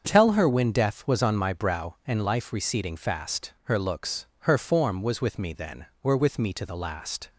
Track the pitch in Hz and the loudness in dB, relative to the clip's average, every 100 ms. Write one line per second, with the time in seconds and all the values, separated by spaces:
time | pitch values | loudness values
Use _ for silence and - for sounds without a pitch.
0 | - 202 226 208 165 123 120 110 107 - | 6 6 6 6 4 4 2 2 2 0
1 | - 120 117 104 95 92 101 85 82 - | 0 2 2 2 0 0 -2 -2 -6 -10
2 | - 110 101 120 - 110 - 113 90 80 | -4 0 0 -2 -2 -6 -4 -4 -4 -6
3 | - 80 78 - - _ - 107 95 85 | -4 -4 -6 -8 -10 _ -2 0 0 -4
4 | - - - _ - 143 - 165 135 95 | -6 -10 -12 _ 2 2 2 2 2 0
5 | 110 120 113 - 90 78 78 64 - _ | -2 -2 -4 -2 -6 -6 -10 -10 -18 _
6 | 135 131 143 - 110 - 95 87 82 78 | 0 2 2 0 -2 -2 -8 -6 -8 -8
7 | - - - | -10 -10 -12